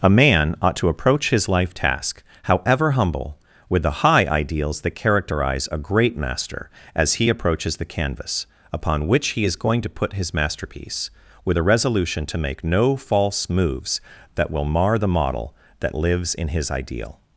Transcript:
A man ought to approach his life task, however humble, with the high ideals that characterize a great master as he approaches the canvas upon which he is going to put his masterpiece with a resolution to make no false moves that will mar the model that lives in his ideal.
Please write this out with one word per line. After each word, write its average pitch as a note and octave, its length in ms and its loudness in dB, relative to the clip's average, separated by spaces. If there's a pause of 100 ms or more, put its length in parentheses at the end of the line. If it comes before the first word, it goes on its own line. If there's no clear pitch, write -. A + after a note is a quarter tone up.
A F#2+ 60 6
man G2 540 4
ought F2+ 140 2
to F2+ 120 2
approach C3 400 0
his A2 180 0
life F2+ 280 0
task, - 480 -4 (200)
however C3 480 2
humble, D2 460 -2 (320)
with F2+ 140 2
the D#2 180 -2
high D3 240 6
ideals D2+ 560 -2
that - 220 -4
characterize D2+ 680 0
a D#2+ 60 -4
great G2+ 400 0
master - 540 -6 (240)
as D#2+ 200 2
he A#2 140 2
approaches E2+ 480 0
the - 100 -8
canvas - 600 -6 (260)
upon D#2 360 -2
which B2 220 2
he A2 140 -2
is F#2 140 -2
going A2+ 240 0
to - 80 -6
put - 240 -4
his F#2+ 200 -4
masterpiece - 800 -6 (320)
with F2 140 2
a E2 80 2
resolution G#2+ 600 2
to - 120 -6
make C#2+ 240 -4
no G#2+ 340 2
false G2+ 540 -2
moves F2 500 -2 (360)
that - 160 -2
will D2 120 -2
mar F2+ 360 2
the G2+ 80 0
model C2 460 -2 (260)
that - 160 -4
lives F2 360 0
in D#2+ 180 -4
his D2+ 200 -2
ideal. B1 480 -8 (180)